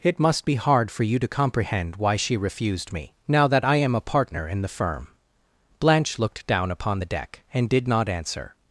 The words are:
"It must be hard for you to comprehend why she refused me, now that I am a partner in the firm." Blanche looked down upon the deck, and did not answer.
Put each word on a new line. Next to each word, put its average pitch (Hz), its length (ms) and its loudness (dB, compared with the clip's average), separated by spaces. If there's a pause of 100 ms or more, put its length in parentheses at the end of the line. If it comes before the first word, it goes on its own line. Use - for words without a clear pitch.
"It 175 160 2
must 160 280 2
be 147 100 2
hard 120 360 2
for - 120 -2
you 113 160 2
to 113 80 0
comprehend 101 680 -2
why 104 180 2
she 113 220 -2
refused 98 560 -2
me, 78 220 -10 (120)
now 147 220 4
that 131 160 2
I 135 120 4
am 135 180 2
a 113 120 -2
partner 85 400 -2
in 98 140 -2
the 95 100 -4
firm." 80 380 -4 (720)
Blanche 156 360 2
looked - 300 -4
down 92 240 0
upon 98 300 -2
the 92 120 -6
deck, - 400 -8
and 123 160 0
did 123 200 0
not 113 200 2
answer. 82 480 -6 (160)